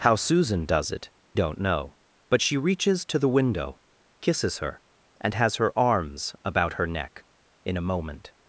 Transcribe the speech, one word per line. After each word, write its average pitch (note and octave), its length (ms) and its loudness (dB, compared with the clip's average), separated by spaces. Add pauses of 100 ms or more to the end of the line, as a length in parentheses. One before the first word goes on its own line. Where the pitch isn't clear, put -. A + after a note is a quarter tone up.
How A#2 140 6
Susan G#2+ 500 0
does D2+ 260 0
it, - 200 -10 (200)
don't E2 280 0
know, E2 340 -2 (340)
but B2+ 140 2
she C#3+ 160 0
reaches F#3 480 0
to D3+ 140 -2
the C3+ 80 4
window, A#2 520 0 (400)
kisses - 380 -2
her, - 240 -6 (400)
and G#2 140 -2
has A2+ 220 2
her A2 200 2
arms F#2 560 0 (100)
about F2 300 0
her F2 140 -2
neck, D#2+ 360 -8 (400)
in F2+ 140 -4
a F2 40 -2
moment. E2+ 500 -4 (160)